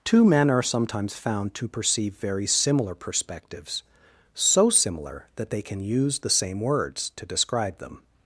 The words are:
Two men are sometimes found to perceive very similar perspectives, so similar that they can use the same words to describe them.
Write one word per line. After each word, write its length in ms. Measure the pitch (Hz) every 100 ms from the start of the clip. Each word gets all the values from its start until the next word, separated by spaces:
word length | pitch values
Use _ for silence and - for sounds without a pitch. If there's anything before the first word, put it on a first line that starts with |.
Two 220 | - 226
men 240 | 220 147 147
are 140 | 127
sometimes 520 | - 120 117 107 101
found 380 | - 120 107 101
to 140 | - 117
perceive 480 | 120 - - 104
very 320 | 98 104 98 101
similar 480 | - 143 143 104
perspectives, 880 | 87 - - - 85 _ 71 76 - _ _ _ _ _
so 360 | - - 190 226
similar 580 | - 104 80 71 69 -
that 140 | - 110
they 120 | 107
can 180 | - 98
use 400 | 101 120 139 139
the 100 | 110
same 300 | - 95 95
words 520 | 117 143 71 65 -
to 100 | -
describe 520 | - 92 - 120 101 82
them. 260 | 69 - _ _